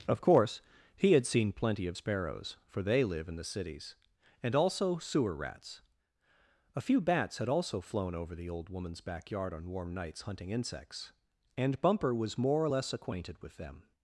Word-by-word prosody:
Of - - +2
course, - - +7 0.3
he 195 -1 +7
had 125 - +7
seen 110 -5 +3
plenty 105 -5 -1
of 90 +1 -6
sparrows, 100 -2 -4
for - - -5
they 110 +8 +4
live 80 -9 -3
in 85 - -8
the 85 - -9
cities, 85 -2 -7 0.5
and 125 +2 -1
also 185 +3 +3
sewer 165 - 0
rats. - - -9 0.9
A - - -2
few 265 -1 +4
bats 175 -3 +1
had 110 - -2
also 170 - 0
flown 95 -1 -4
over 85 +1 -7
the 85 +1 -9
old 85 -1 -8
woman's 90 -2 -8
backyard 95 +1 -6
on 85 +2 -10
warm 90 -2 -7
nights 85 -4 -7
hunting 95 -2 -9
insects, 120 +2 -6 0.4
and 130 +1 0
Bumper 170 - +4
was 110 -2 -2
more 140 +5 +3
or 155 - +2
less 135 -2 0
acquainted 90 -2 -7
with - - -16
them. - - -14
105 Hz, 185 wpm, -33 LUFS, 90-135 Hz, 0.9 s, course